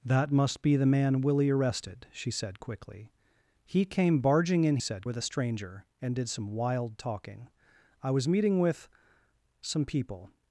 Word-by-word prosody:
"That 130 +3 +2
must 140 -2 +2
be 145 -1 +4
the 135 -1 +2
man 135 -1 +4
Willie 140 0 +3
arrested," 125 -5 -1
she 120 - -7
said 105 -2 -6
quickly. 105 -2 -14 0.5
"He 190 +2 +1
came 175 -5 +2
barging 165 +6 +4
in 150 -2 +3
said 110 -3 -5
with 120 +1 -6
a - - -5
stranger 105 -7 -5 0.2
and 125 -1 -3
did 125 -2 -3
some 105 -2 -6
wild 120 -1 -3
talking. 110 +1 -10 0.5
I 130 - -2
was 135 +3 +1
meeting 195 0 +3
with... 170 -2 0 0.7
some 150 -2 -2
people. 105 - -6
130 Hz, 165 wpm, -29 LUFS, 110-145 Hz, 0.7 s, be